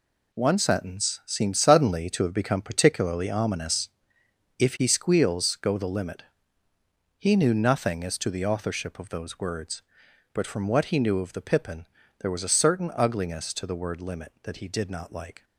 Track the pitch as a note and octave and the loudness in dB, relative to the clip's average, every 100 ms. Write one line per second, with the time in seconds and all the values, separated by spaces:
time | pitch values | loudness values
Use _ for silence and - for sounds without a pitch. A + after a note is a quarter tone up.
0 | _ _ _ - B2+ G3 - F#2+ F#2 F#2+ | _ _ _ 0 2 4 2 2 0 -4
1 | - - - - G#2 F#2+ - D#3 B2+ E2 | -4 -6 -8 -2 0 4 6 8 6 0
2 | E2+ - F2+ G2+ - F#2+ - - D#3 - | -4 -2 0 0 0 -2 0 4 4 4
3 | F2+ F2 G2 G#2 A2+ F2+ D#2+ - - _ | -2 0 -2 0 -2 -2 -4 -4 -6 _
4 | _ _ _ _ _ - B2+ - B2+ - | _ _ _ _ _ 0 0 2 0 0
5 | - F3 A2 F2 - - G2+ G2+ F#2+ G2 | 2 4 4 2 -4 -2 -2 -2 -2 -4
6 | F2 - - _ _ _ _ _ _ _ | -6 -10 -20 _ _ _ _ _ _ _
7 | _ _ G3 G#3 C3+ A2 A#2 C3+ - E2+ | _ _ 2 4 4 4 4 2 0 -4
8 | F2+ - - F2+ G2 G#2+ G2 - F2 - | -6 -4 -4 -2 -2 -2 -2 -6 -8 -12
9 | F2+ F2 E2 - F#2+ E2 D#2+ - _ _ | -10 -8 -10 -8 -6 -6 -8 -14 _ _
10 | _ _ _ - F#2+ G#2+ G2 B2+ - D#3 | _ _ _ -6 -4 -4 0 0 0 0
11 | A2+ F#2+ F2+ F#2+ - D#3 - D#2+ E2+ _ | 2 0 -2 -10 0 -2 0 -12 -14 _
12 | _ _ G2 F2+ F#2 - D#3 F#3 F3 - | _ _ -4 -4 0 2 2 2 -6 0
13 | A#2+ A2+ F2 D#2+ - - F#2 F2 F2 E2+ | 0 0 -4 -4 -8 -8 -6 -6 -6 -6
14 | F2+ E2+ D#2 _ - G#2 F#2+ A2+ F#2+ F2+ | -8 -10 -12 _ -12 -10 -6 -6 -6 -8
15 | E2 E2+ E2 - _ | -10 -12 -14 -18 _